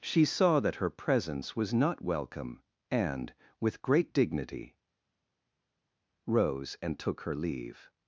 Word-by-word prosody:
She 160 Hz, -2 st, +5 dB
saw 170 Hz, -1 st, +5 dB
that -, -, -1 dB
her -, -, +2 dB
presence 70 Hz, -4 st, -1 dB
was 110 Hz, 0 st, -1 dB
not 145 Hz, +9 st, +3 dB
welcome, 70 Hz, -7 st, -5 dB, 0.3 s
and, 65 Hz, -2 st, -1 dB, 0.3 s
with 110 Hz, -1 st, -1 dB
great 155 Hz, +6 st, +3 dB
dignity, 80 Hz, -, -1 dB, 1.5 s
rose 70 Hz, 0 st, +1 dB
and -, -, -3 dB
took -, -, -4 dB
her 75 Hz, -, -4 dB
leave. 70 Hz, -6 st, -6 dB
85 Hz, 125 wpm, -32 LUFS, -, 1.5 s, She